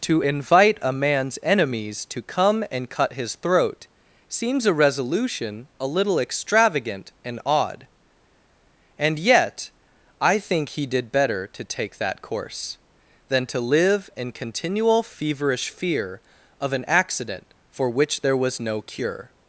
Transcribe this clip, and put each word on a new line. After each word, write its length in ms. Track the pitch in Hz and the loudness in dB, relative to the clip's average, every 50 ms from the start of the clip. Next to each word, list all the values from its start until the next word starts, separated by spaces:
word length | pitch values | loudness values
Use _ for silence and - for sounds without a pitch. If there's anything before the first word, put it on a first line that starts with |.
To 220 | - - 160 160 | 0 2 0 2
invite 560 | - 143 143 143 131 - 170 180 208 214 208 - | 2 0 -2 -2 2 6 6 8 8 6 4 2
a 120 | - 131 131 | -2 -2 0
man's 440 | 135 143 147 147 135 131 135 - - | 0 0 2 2 2 0 -2 -6 -4
enemies 640 | - 160 196 208 165 135 123 113 107 104 104 - - | 0 2 2 2 2 0 0 -4 -6 -6 -8 -10 -12
to 160 | _ - 123 | _ -10 -10
come 420 | 110 - - 180 185 202 214 220 214 - | -10 -6 -2 2 2 2 2 0 -4 -4
and 180 | - 127 127 - | -6 -8 -8 -6
cut 220 | - - 139 - | -2 -2 -2 -2
his 240 | - 123 123 107 - | 0 -6 -8 -8 -8
throat, 500 | _ - 175 185 170 131 110 - _ - _ _ _ _ _ _ _ _ _ | _ -2 2 2 4 2 2 -2 _ -20 _ _ _ _ _ _ _ _ _
seems 340 | - - 233 233 269 277 220 | -8 -4 -2 -2 -2 2 2
a 80 | 214 | 2
resolution 960 | 170 147 151 143 127 139 127 123 160 208 254 247 - - 120 107 104 107 131 _ _ _ | 4 6 4 4 4 2 -4 -2 0 -2 -2 -2 -4 -6 -6 -8 -8 -10 -14 _ _ _
a 80 | 135 | -6
little 320 | 139 151 180 196 208 185 151 | -2 0 0 2 2 2 0
extravagant 960 | 123 - - - - - 202 220 226 220 165 143 113 113 101 95 - - _ _ | 0 -2 -4 -8 -4 2 4 6 6 6 2 0 -4 -4 -8 -8 -12 -16 _ _
and 160 | _ 123 120 117 - | _ -10 -10 -6 -2
odd; 420 | 131 151 147 120 95 - - - _ _ _ _ _ _ _ _ _ _ _ _ _ _ _ _ _ _ _ _ _ _ | 0 2 2 2 -2 -4 -14 -18 _ _ _ _ _ _ _ _ _ _ _ _ _ _ _ _ _ _ _ _ _ _
and 220 | - 147 156 160 151 | -2 0 0 0 0
yet 540 | 165 226 254 185 117 101 _ - - - _ _ _ _ _ _ _ _ _ _ | 2 4 6 6 4 2 _ -12 -16 -16 _ _ _ _ _ _ _ _ _ _
I 180 | 143 160 196 214 | 2 2 2 2
think 300 | - - 185 160 147 131 | 0 0 -2 -2 -2 -4
he 180 | - 156 143 | -4 -6 -4
did 240 | 127 127 127 123 110 | 0 -2 -2 -2 0
better 380 | - 139 139 123 107 95 95 - | 0 0 2 2 0 -4 -6 -8
to 160 | - - 113 | -10 -12 -10
take 340 | _ - - 113 101 - - | _ -6 -6 -6 -8 -6 -6
that 240 | 107 95 - - | -4 -4 -4 -6
course, 560 | - - 113 104 - - - - - - - _ _ _ _ _ _ _ _ _ _ _ | -8 -8 -6 -6 -6 -8 -10 -12 -12 -12 -14 _ _ _ _ _ _ _ _ _ _ _
than 200 | 135 127 127 - | 0 0 0 0
to 120 | - 127 | -4 -4
live 480 | 120 120 143 156 175 190 202 202 185 - _ | 0 2 4 4 4 4 2 0 -2 -10 _
in 140 | 120 123 123 | -8 -8 -8
continual 720 | 113 - 123 117 107 - - 170 196 214 220 226 226 226 | -8 -8 -10 -8 -8 -6 -6 -4 -2 0 2 4 2 2
feverish 680 | 220 - - - 151 151 147 131 147 143 127 120 - - | 0 -2 -8 -4 -4 -4 -2 0 0 0 0 -2 -4 -10
fear 520 | - - - 180 160 123 101 92 92 101 _ _ _ _ _ _ _ _ | -8 -4 -2 -2 -2 -2 -2 -4 -10 -14 _ _ _ _ _ _ _ _
of 140 | 139 135 135 | -4 -2 -2
an 100 | - - | -4 0
accident 680 | - 156 180 185 - - - 123 110 98 - - _ _ _ _ _ | 2 2 2 2 0 -6 -8 -6 -8 -8 -12 -12 _ _ _ _ _
for 220 | _ - 135 123 | _ -2 -2 0
which 300 | 117 127 151 - - - | 2 0 0 0 0 -2
there 160 | - 135 135 | 0 0 2
was 240 | 131 127 127 - - | 2 0 -2 -2 -4
no 220 | 120 110 110 107 | -4 -4 -4 -4
cure. 500 | - - - - 123 104 92 - - - _ _ _ | -6 -10 -8 -6 -4 -4 -6 -6 -14 -18 _ _ _